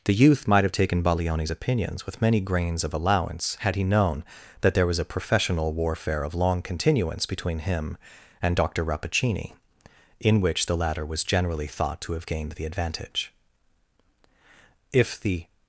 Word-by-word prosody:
The 100 - +4
youth 140 +6 +7
might 100 -1 +7
have 95 - +1
taken 90 -3 +1
Baglioni's 85 -2 0
opinions 95 -1 -3
with 120 - -11
many 110 -1 +4
grains 85 -3 -1
of 80 - -5
allowance 90 +3 0
had 95 - 0
he 100 - 0
known 100 -3 +2 0.4
that - - +4
there 90 - +4
was 85 0 0
a 80 - -1
professional 80 -2 0
warfare 80 -2 -2
of 75 - -7
long 90 0 +1
continuance 95 - +1
between 85 -2 -4
him 80 -3 -4 0.4
and 85 0 +1
Doctor 85 -3 +1
Rappaccini, 75 -2 -1 0.7
in 110 0 +5
which 90 -4 +2
the 85 - 0
latter 80 -2 -2
was 80 +1 -2
generally 85 -5 0
thought - - -4
to 85 - -5
have 80 +1 -8
gained 80 -1 -5
the 80 - -9
advantage. 80 0 -4 1.6
If - - +3
the 90 -5 -3
85 Hz, 165 wpm, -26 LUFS, 80-95 Hz, 1.6 s, youth